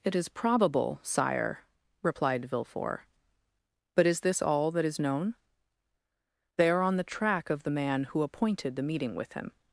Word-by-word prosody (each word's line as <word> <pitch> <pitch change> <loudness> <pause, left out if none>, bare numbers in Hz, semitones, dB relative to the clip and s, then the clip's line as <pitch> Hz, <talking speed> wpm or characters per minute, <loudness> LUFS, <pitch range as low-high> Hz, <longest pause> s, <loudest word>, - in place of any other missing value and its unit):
"It 195 -1 0
is 175 -2 0
probable, 230 -5 +2
sire," 65 -1 0 0.4
replied 130 -2 0
Villefort. 125 -2 -5 0.9
"But 175 -1 +6
is 170 -1 +3
this 185 0 +2
all 150 +2 +2
that 165 -1 +1
is 155 0 -1
known?" 150 +9 -1 1.2
"They 170 -1 +6
are 180 +2 +3
on 185 0 +3
the 180 - 0
track 195 -2 0
of 150 -2 -2
the 150 -1 -3
man 140 -2 0
who 155 +4 -2
appointed 150 - -2
the 135 +2 -2
meeting 145 -7 -3
with - - -7
him." - - -8
160 Hz, 165 wpm, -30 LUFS, 140-185 Hz, 1.2 s, But